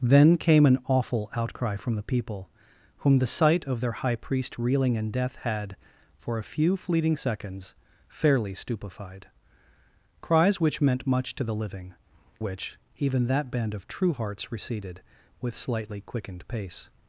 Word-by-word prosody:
Then 145 +7 +9
came 155 -3 +7
an 130 -1 +6
awful 125 -5 +1
outcry 115 -2 -2
from 115 +3 -3
the 105 - -3
people, 110 -5 -4 0.5
whom 135 -2 +5
the 130 - +1
sight 155 +4 +4
of 125 -3 -2
their 125 -2 0
high 120 +2 -1
priest 130 +1 -4
reeling 125 +1 +2
in 110 -1 -2
death 125 +3 -2
had, 105 -4 -4 0.4
for 115 -1 -4
a 110 - -5
few 170 - +1
fleeting 165 -3 +1
seconds, 100 -7 -5 0.3
fairly 125 -10 +2
stupefied. 95 -3 -9 1.0
Cries 165 +5 +4
which 155 -3 +1
meant 130 -1 +2
much 130 -1 0
to 140 - -3
the 115 -2 -3
living, 95 -4 -7 0.4
which 95 -4 -6 0.2
even 130 -3 +1
that 135 0 0
band 115 -4 -3
of 100 -3 -9
true 185 -2 +1
hearts 110 -7 -5
receded 100 -5 -6 0.4
with 120 -2 -5
slightly 110 -4 -3
quickened 95 -6 -9
pace. 100 -8 -6
120 Hz, 160 wpm, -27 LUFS, 105-135 Hz, 1.0 s, Then